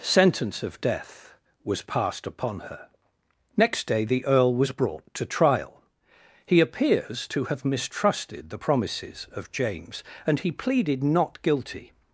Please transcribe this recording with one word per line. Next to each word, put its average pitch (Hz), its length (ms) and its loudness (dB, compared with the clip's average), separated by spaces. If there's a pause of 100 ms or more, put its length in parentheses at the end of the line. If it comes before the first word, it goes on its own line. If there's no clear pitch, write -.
Sentence 165 600 4
of - 180 -8
death - 540 -6 (280)
was 101 200 -2
passed - 440 -4
upon 101 360 -6
her. - 260 -14 (720)
Next 220 280 2
day 110 200 0
the 127 200 0
earl 127 300 4
was 131 160 2
brought 98 340 -2 (120)
to 120 100 -6
trial. 127 560 2 (640)
He 170 160 6
appears 160 680 0
to 131 160 -2
have 135 200 -6
mistrusted - 840 -2
the - 80 -8
promises - 760 -2
of - 220 -10
James, - 500 -6 (240)
and 151 140 2
he 170 100 0
pleaded 151 540 0
not 156 380 0
guilty. - 500 -2 (200)